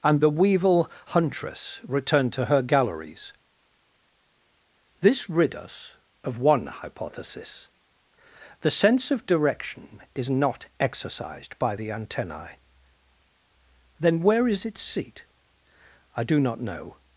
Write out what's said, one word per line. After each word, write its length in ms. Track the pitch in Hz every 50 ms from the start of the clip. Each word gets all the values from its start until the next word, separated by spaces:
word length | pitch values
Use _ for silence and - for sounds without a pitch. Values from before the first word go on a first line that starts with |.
| -
and 160 | 151 151 143
the 100 | 151 156
Weevil 600 | 147 156 185 202 196 180 175 190 180 175 156 - - - -
huntress 720 | - - 175 170 143 - - - - - - - - - - -
returned 480 | - 131 143 135 - 156 143 131 120 -
to 120 | - 123
her 160 | - 147 139
galleries. 720 | 127 123 147 139 127 104 85 78 78 76 82 - - - - _ _ _ _ _ _ _ _ _ _ _ _ _ _ _ _ _ _ _ _ _ _ _ _ _ _ _ _ _ _ _ _ _
This 280 | - 202 262 247 - -
rid 260 | 160 165 165 127 -
us 400 | 78 87 - - - - - - _ _ _ _ _ -
of 160 | 131 120 117
one 280 | 123 147 151 123 78
hypothesis: 1000 | 67 - - - - _ - 90 78 - - 78 - - - - - - - - _ _ _ _ _ _ _ _ _ _ _ _ _ - - - - - _
the 100 | - 156
sense 400 | - - - 214 240 254 - -
of 140 | 285 226 -
direction 760 | - 180 160 151 143 123 - - - - - - - - - - _ _
is 160 | - 120 131
not 380 | 135 131 143 135 - - - - _ _
exercised 760 | 147 131 - - - 156 - - - 78 76 71 - - - _
by 160 | 135 117 104
the 160 | 101 110 107
antennae. 680 | 104 110 110 - - - 110 87 76 78 85 - - _ _ _ _ _ _ _ _ _ _ _ _ _ _ _ _ _ _ _ _ _ _ _ _ _ _ _ _ _
Then 220 | 151 170 165 165
where 240 | 170 202 220 233 247
is 180 | 240 208 190 -
its 180 | 220 - -
seat? 420 | - - - 202 117 113 _ - - _ _ _ _ _ _ _ _ _ _ _ _ - _ _ _ _ _
I 80 | 117 117
do 160 | - 160 147
not 200 | 135 123 113 117
know. 380 | 123 104 87 76 71 87 - _ _ _ _